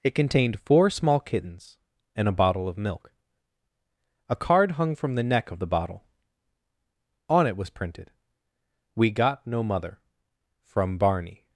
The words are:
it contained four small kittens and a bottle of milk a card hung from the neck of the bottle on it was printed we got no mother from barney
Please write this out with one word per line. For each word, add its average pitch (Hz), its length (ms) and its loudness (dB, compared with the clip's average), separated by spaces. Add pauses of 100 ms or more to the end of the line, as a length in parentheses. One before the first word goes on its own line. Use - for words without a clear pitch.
it 135 120 0
contained 127 440 0
four 170 300 4
small 147 300 0
kittens 90 580 -8 (380)
and 107 120 0
a 95 100 0
bottle 92 300 2
of 87 100 -8
milk 101 360 -8 (1160)
a 202 60 0
card 185 380 2
hung 160 220 -2
from 139 180 -4
the 123 100 -2
neck 120 280 0
of 90 100 -10
the 90 80 -4
bottle 82 380 -4 (1200)
on 165 180 4
it 98 100 -4
was 95 120 -6
printed - 420 -10 (840)
we 113 140 4
got 117 380 -2
no 117 160 -4
mother 95 360 -6 (600)
from 95 380 -2
barney 95 460 0 (100)